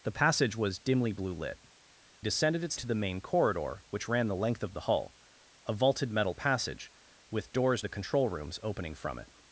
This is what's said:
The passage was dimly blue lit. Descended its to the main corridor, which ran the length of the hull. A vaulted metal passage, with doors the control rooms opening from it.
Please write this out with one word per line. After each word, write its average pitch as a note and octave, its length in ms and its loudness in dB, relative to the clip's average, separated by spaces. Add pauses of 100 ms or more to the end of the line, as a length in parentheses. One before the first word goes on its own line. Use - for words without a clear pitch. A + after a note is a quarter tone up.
The - 80 -2
passage C#3+ 460 2
was G2+ 220 0
dimly B2+ 320 2
blue F#2+ 220 -2
lit. D#2 260 -6 (640)
Descended D#3 420 0
its - 160 -4
to - 120 -8
the A#2 80 0
main F#2+ 260 0
corridor, F#2 680 0
which G#2 180 -4
ran A#2 200 2
the G2 60 0
length A2 280 0
of G2 100 -6
the F2 80 -6
hull. E2 340 0 (520)
A A2+ 80 -2
vaulted B2+ 360 2
metal G#2 240 2
passage, B2 560 -2 (400)
with A2 220 -4
doors B2+ 300 2
the G2+ 80 -4
control B2 400 0
rooms D2+ 320 -6
opening F#2+ 320 -4
from C#2 240 -6
it. A1 140 -14 (200)